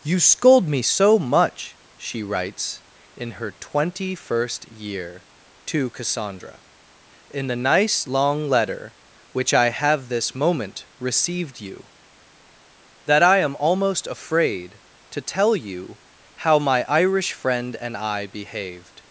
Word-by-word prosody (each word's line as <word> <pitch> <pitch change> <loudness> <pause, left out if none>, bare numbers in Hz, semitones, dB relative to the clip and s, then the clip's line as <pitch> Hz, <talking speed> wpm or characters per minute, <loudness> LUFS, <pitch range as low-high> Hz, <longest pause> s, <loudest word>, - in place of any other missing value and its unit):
"You 170 +5 0
scold 255 +3 +7
me 140 -4 -1
so 205 - +5
much," 125 - 0 0.2
she 115 - -7
writes, 100 -1 -5 0.3
in 120 -1 -9
her 105 0 -8
twenty 180 - -4
first 120 -7 -4
year, 100 -5 -11 0.4
to 135 -5 -2
Cassandra, 105 -5 -6 0.7
"in 140 -1 -6
the 125 -2 -3
nice 135 - +2
long 140 +3 0
letter 130 - -1 0.4
which 130 - 0
I 120 0 +5
have 145 0 0
this 120 -2 -2
moment 150 +2 -2
received 145 +3 -1
you, 100 -3 -14 1.2
that 150 +2 +5
I 190 +3 +7
am 140 -6 -1
almost 185 +5 0
afraid 105 - -3 0.3
to - - -7
tell 210 +4 +1
you 95 - -9 0.4
how 155 -2 +4
my 135 -4 +1
Irish 185 +6 +2
friend 125 -1 -3
and 120 +1 -8
I 105 -1 -4
behaved. 95 -3 -11
130 Hz, 130 wpm, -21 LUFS, 110-165 Hz, 1.2 s, scold